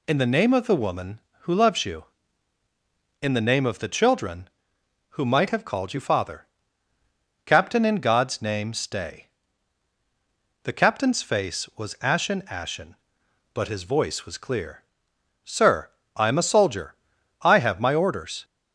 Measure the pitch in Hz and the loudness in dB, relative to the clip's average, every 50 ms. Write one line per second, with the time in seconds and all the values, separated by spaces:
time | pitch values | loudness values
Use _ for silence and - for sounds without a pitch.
0 | _ - 156 139 127 120 127 147 208 240 262 254 240 - 202 147 110 95 90 92 | _ -2 0 2 2 2 4 4 4 4 2 2 2 2 0 2 0 -2 -4 -6
1 | 90 92 104 - _ _ _ _ - 175 175 196 233 226 - - - 104 82 78 | -8 -10 -12 -14 _ _ _ _ -6 -2 2 2 2 2 2 0 -6 -6 -8 -10
2 | - _ _ _ _ _ _ _ _ _ _ _ _ _ _ _ _ _ _ _ | -14 _ _ _ _ _ _ _ _ _ _ _ _ _ _ _ _ _ _ _
3 | _ _ _ _ - 139 131 120 107 117 131 139 135 123 107 - - 101 - - | _ _ _ _ -2 0 0 2 2 2 2 2 2 0 -2 -4 -8 -6 0 2
4 | 214 247 262 - - 90 85 87 92 _ _ _ _ _ _ _ _ _ _ _ | 4 4 4 2 -2 -8 -8 -10 -14 _ _ _ _ _ _ _ _ _ _ _
5 | _ _ - - 143 120 127 143 185 196 - 208 - - - 95 95 98 - 135 | _ _ -6 -4 0 2 2 2 2 2 -2 -6 -4 -6 -6 -6 -6 -6 -8 -10
6 | - - 160 127 101 - - - _ _ _ _ _ _ _ _ _ _ _ _ | -2 0 0 0 0 -4 -10 -18 _ _ _ _ _ _ _ _ _ _ _ _
7 | _ _ _ _ _ _ _ _ _ - 151 165 190 - - 233 226 220 214 190 | _ _ _ _ _ _ _ _ _ 6 6 6 6 4 0 0 2 2 0 0
8 | 127 117 113 120 131 127 - - 110 107 107 104 104 110 113 - - - - 101 | 2 2 2 2 2 0 -6 -6 -4 -4 -4 -4 -4 -6 -8 -8 -8 -6 -6 -6
9 | 87 76 69 - - _ _ _ _ _ _ _ _ _ _ _ _ _ _ _ | -6 -8 -12 -18 -20 _ _ _ _ _ _ _ _ _ _ _ _ _ _ _
10 | _ _ _ _ _ _ _ _ _ _ _ _ _ - - - 175 208 226 - | _ _ _ _ _ _ _ _ _ _ _ _ _ -8 0 4 4 4 4 2
11 | 277 262 240 - - - 117 104 95 90 - - - - _ - 107 101 - _ | -2 0 0 -2 -2 -2 -2 -2 -2 -4 -8 -8 -10 -10 _ -12 -12 -12 -10 _
12 | - 127 151 175 - - 202 196 196 - 101 90 85 - - - 85 90 95 _ | -2 -2 -2 -2 -2 -4 -6 -6 -8 -10 -10 -10 -10 -10 -12 -12 -14 -20 -20 _
13 | _ _ _ _ _ _ _ _ _ _ _ 120 101 92 110 95 87 92 135 151 | _ _ _ _ _ _ _ _ _ _ _ -6 -4 -4 -6 -8 -6 -2 -2 -2
14 | 127 82 - - - - - - - - 131 107 85 76 - - _ _ _ _ | -2 -2 -4 -10 -10 -12 -16 -14 -8 -6 -6 -6 -6 -8 -14 -20 _ _ _ _
15 | _ _ _ _ _ _ _ _ _ - - - 226 185 104 80 - - _ _ | _ _ _ _ _ _ _ _ _ -12 0 4 4 4 4 2 -4 -14 _ _
16 | _ _ _ - 110 110 123 165 - - - 214 202 - 104 95 76 - _ _ | _ _ _ 0 0 2 2 0 0 4 4 4 4 4 0 -6 -10 -12 _ _
17 | _ _ _ _ _ _ _ _ - 165 202 196 123 113 92 87 117 127 147 156 | _ _ _ _ _ _ _ _ 4 4 6 6 4 0 -2 0 0 0 2 2
18 | 185 196 - 82 80 - - - - _ _ _ _ _ | 0 0 -2 -6 -10 -10 -12 -14 -14 _ _ _ _ _